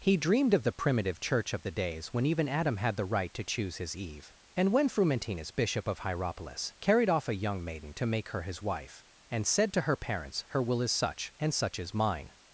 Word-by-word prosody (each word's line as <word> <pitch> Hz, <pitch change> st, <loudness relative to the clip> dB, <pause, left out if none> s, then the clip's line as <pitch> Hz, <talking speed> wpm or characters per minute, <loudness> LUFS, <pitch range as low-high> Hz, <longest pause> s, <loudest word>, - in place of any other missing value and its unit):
He 195 Hz, 0 st, +5 dB
dreamed 205 Hz, -, +5 dB
of -, -, +1 dB
the -, -, +2 dB
Primitive 110 Hz, -, 0 dB
Church -, -, 0 dB
of -, -, -3 dB
the -, -, -4 dB
days 85 Hz, -3 st, -3 dB
when 120 Hz, +1 st, 0 dB
even 160 Hz, -1 st, +2 dB
Adam 145 Hz, -4 st, +1 dB
had 110 Hz, +1 st, 0 dB
the 105 Hz, -, 0 dB
right 95 Hz, -1 st, -1 dB
to -, -, -4 dB
choose 90 Hz, -4 st, -3 dB
his 85 Hz, -2 st, -5 dB
Eve, 80 Hz, -7 st, -11 dB, 0.2 s
and 185 Hz, +2 st, +4 dB
when 275 Hz, +4 st, +5 dB
Frumentinus, 125 Hz, -, 0 dB
Bishop -, -, 0 dB
of -, -, -2 dB
Hierapolis, 90 Hz, -2 st, -4 dB
carried 220 Hz, +4 st, +5 dB
off 160 Hz, -7 st, +2 dB
a 115 Hz, -, 0 dB
young 100 Hz, -2 st, -3 dB
maiden 80 Hz, -3 st, -9 dB
to 120 Hz, -, -2 dB
make 110 Hz, -1 st, -1 dB
her -, -, -4 dB
his 90 Hz, +1 st, -8 dB
wife, -, -, -5 dB, 0.2 s
and 110 Hz, -3 st, -2 dB
said 210 Hz, -, +5 dB
to 180 Hz, -, +3 dB
her 155 Hz, -4 st, +2 dB
parents, 90 Hz, -, -4 dB
"Her 135 Hz, -, +1 dB
will 120 Hz, 0 st, +1 dB
is 120 Hz, -3 st, +2 dB
such, -, -, 0 dB
and 155 Hz, 0 st, 0 dB
such -, -, 0 dB
is 90 Hz, 0 st, -7 dB
mine. 105 Hz, -8 st, -1 dB
110 Hz, 230 wpm, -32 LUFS, -, 0.2 s, He